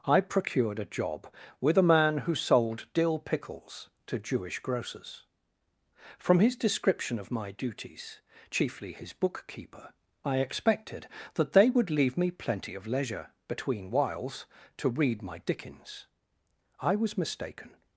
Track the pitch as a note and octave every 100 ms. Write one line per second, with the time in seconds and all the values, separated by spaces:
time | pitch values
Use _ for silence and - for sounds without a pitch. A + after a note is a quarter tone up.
0 | - D#3 F#3+ G3 - - A2+ G#2 G2+ -
1 | F#2 D#2 - - - _ C#3 E3+ F3 D#3+
2 | D#3 D3+ A#2+ D#3 - C3 A2+ A2+ - -
3 | E3 D#3 - D3+ - D#2+ - - - _
4 | - A#2+ - B2+ F2+ - - B2 - -
5 | - - _ _ _ _ _ _ _ _
6 | - - - F3+ A3+ B3+ A3+ - - -
7 | - A2+ G2 A#2 G2+ F#2+ B2+ - - -
8 | - - _ - - - C3 - G2 -
9 | - - F#3 - - - - - - _
10 | _ _ C#3+ C3 C3 - - G#3 - E2+
11 | - - - - D3 F#3+ B3 B3 F3+ D3+
12 | C3 E3+ F3+ F3+ - G2+ - F#2+ G#2+ C3
13 | B2+ F#2 - _ - - - A2 F#2+ B2
14 | B2 E2+ B2+ - - - - - C3+ A#2+
15 | C#3 G#2+ G2 E2+ - - - C#2 - -
16 | - _ _ _ _ _ _ _ C#3 G#3
17 | A3 - D#3+ - E2+ - - - _